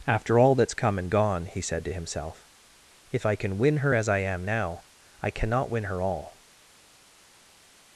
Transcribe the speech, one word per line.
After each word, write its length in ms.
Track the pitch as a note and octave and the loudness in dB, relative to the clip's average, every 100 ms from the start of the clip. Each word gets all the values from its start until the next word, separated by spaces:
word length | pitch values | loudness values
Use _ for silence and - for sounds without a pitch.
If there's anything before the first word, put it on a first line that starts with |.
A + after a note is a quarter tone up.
| - | 0
"After 320 | A2 - A#2 | 0 4 6
all 160 | C3 | 6
that's 180 | B2+ A2+ | 6 2
come 240 | - A2 G2 | 2 0 0
and 120 | F2+ | 0
gone," 360 | G#2 G#2+ F#2 | 2 2 0
he 160 | E2+ G2 | -4 -6
said 240 | - E2 | -4 -4
to 80 | E2+ | -4
himself, 540 | F2 E2 - D2+ - - - _ - _ - - | -8 -8 -8 -8 -14 -20 -20 _ -20 _ -20 -8
"if 140 | C3 | -2
I 100 | G#2+ | 0
can 220 | G#2 A2 G2 | 0 -2 2
win 200 | C#3 D3+ | 2 2
her 180 | C#3 | 2
as 140 | A#2+ G#2+ | 2 2
I 120 | G2 | 0
am 260 | F#2+ F#2 | 0 -4
now, 380 | F#2 A2 F2+ E2+ - - - - | -2 -2 -4 -6 -16 -20 -20 -8
I 80 | G#2 | -6
cannot 400 | - A2 B2 C3 | -2 -2 0 -2
win 160 | A2+ | -4
her 160 | G2+ F#2 | -4 -2
all." 400 | F#2+ E2 - - _ _ _ _ _ - - _ _ _ _ - _ - _ | -2 -4 -8 -20 _ _ _ _ _ -20 -20 _ _ _ _ -20 _ -20 _